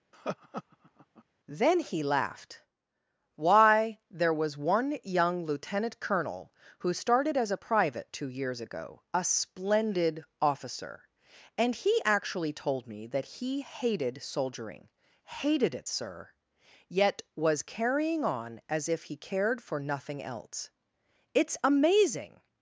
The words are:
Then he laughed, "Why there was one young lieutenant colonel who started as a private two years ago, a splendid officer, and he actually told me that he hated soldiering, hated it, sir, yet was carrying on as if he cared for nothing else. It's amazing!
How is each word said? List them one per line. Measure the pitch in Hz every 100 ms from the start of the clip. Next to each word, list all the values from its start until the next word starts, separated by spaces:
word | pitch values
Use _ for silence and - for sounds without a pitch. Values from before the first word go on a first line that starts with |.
| _ - 254 175 _ 277 _ _ _ _ - - _ _ -
Then | 151 262 359
he | - 165
laughed, | 143 143 104 - - - _ _ _ _ _ _ _
"Why | - 160 208 220 214 220 214 _
there | 165 170
was | 156 156 143
one | 147 208 277 294
young | 196 180 170 175
lieutenant | 160 147 - 202 226 -
colonel | - 190 135 92 - _ - _
who | 180
started | 175 - 247 285 277
as | 220
a |
private | 190 - 220 165 120 -
two | - 139
years | 127 131 120
ago, | 117 85 - - _
a | 180
splendid | 175 - - - 190 214 220 185 165 156 - _
officer, | 151 139 127 - 73 - _ _ _ - - -
and | 247 233
he | 381 453
actually | 214 208 - 185 160
told | 147 151 131 117
me | 104 113
that | 135 135 -
he | 247 277
hated | 262 - 240 196 127 127
soldiering, | - 151 131 127 110 73 - _ _ _
hated | - - 285 302 208
it, | 123 -
sir, | - 107 87 92 _ _ _ _ - _
yet | 175 202 - - -
was | 160 151
carrying | - - 233 277 311 330
on | 233 123 117 113 -
as | 156 151
if | 165
he | - 147
cared | - 190 208 247
for | - 151
nothing | 143 143 - 143
else. | - 117 - - - _ _ _ _ _ _
It's | - 311 -
amazing! | 269 285 302 403 370 165 95 - _ _